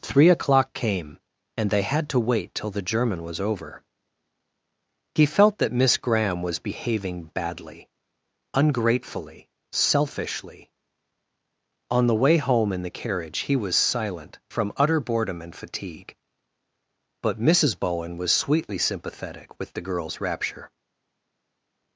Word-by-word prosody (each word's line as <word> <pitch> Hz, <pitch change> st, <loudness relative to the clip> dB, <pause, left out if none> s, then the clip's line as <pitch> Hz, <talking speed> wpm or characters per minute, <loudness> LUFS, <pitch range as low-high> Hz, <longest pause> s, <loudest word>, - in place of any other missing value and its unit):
Three 145 Hz, +5 st, +6 dB
o'clock 135 Hz, -6 st, +4 dB
came, 90 Hz, -10 st, -3 dB, 0.4 s
and 110 Hz, -2 st, -1 dB
they 100 Hz, -1 st, +2 dB
had 150 Hz, +7 st, -1 dB
to 135 Hz, -4 st, +2 dB
wait 115 Hz, -1 st, -1 dB
till 105 Hz, -, -4 dB
the 100 Hz, +1 st, -4 dB
german 110 Hz, -1 st, -1 dB
was 85 Hz, 0 st, -7 dB
over. 105 Hz, 0 st, -5 dB, 1.3 s
He 155 Hz, -, +6 dB
felt 205 Hz, +7 st, +4 dB
that -, -, +1 dB
Miss 125 Hz, 0 st, +5 dB
Graham 110 Hz, -7 st, 0 dB
was 90 Hz, -1 st, -3 dB
behaving 100 Hz, -5 st, -4 dB
badly, 85 Hz, -2 st, -7 dB, 0.7 s
ungratefully, 125 Hz, -4 st, 0 dB, 0.2 s
selfishly; -, -, 0 dB, 1.2 s
on 125 Hz, 0 st, +3 dB
the 115 Hz, -, +3 dB
way 135 Hz, +9 st, +5 dB
home 120 Hz, -8 st, +1 dB
in 90 Hz, -, -4 dB
the 90 Hz, -, -5 dB
carriage 90 Hz, -7 st, -5 dB
he 140 Hz, -, 0 dB
was 100 Hz, -9 st, -1 dB
silent 100 Hz, -10 st, 0 dB
from 105 Hz, -2 st, -2 dB
utter 155 Hz, +2 st, +3 dB
boredom 110 Hz, -9 st, -3 dB
and 85 Hz, 0 st, -13 dB
fatigue, -, -, -10 dB, 1.1 s
but 110 Hz, -, -2 dB
Missus 150 Hz, -3 st, +5 dB
Bowen 85 Hz, -1 st, -4 dB
was 90 Hz, 0 st, -1 dB
sweetly 140 Hz, -, +2 dB
sympathetic -, -, -5 dB
with -, -, -8 dB
the -, -, -7 dB
girl's 90 Hz, -3 st, -5 dB
rapture. -, -, -4 dB
110 Hz, 130 wpm, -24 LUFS, 90-130 Hz, 1.3 s, Three